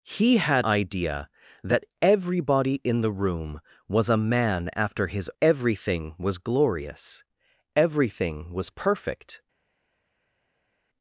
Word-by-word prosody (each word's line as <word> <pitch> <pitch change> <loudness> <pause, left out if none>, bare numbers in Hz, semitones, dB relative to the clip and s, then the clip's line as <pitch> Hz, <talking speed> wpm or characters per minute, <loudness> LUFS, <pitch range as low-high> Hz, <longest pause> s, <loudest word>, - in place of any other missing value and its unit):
He 235 +3 +4
had 145 - +3
idea 90 -9 -1 0.4
that - - +1 0.2
everybody 175 -8 +3
in 120 -1 +1
the 110 -1 +1
room 85 -6 -4 0.3
was 110 +4 +1
a 115 - +5
man 110 -6 +1
after 105 -2 -1
his 100 +1 -5
everything 105 - +1
was 95 0 -2
glorious, 115 - -1 0.5
everything 120 - +1
was 95 0 -4
perfect. 200 - -3
110 Hz, 105 wpm, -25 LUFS, 90-140 Hz, 0.5 s, a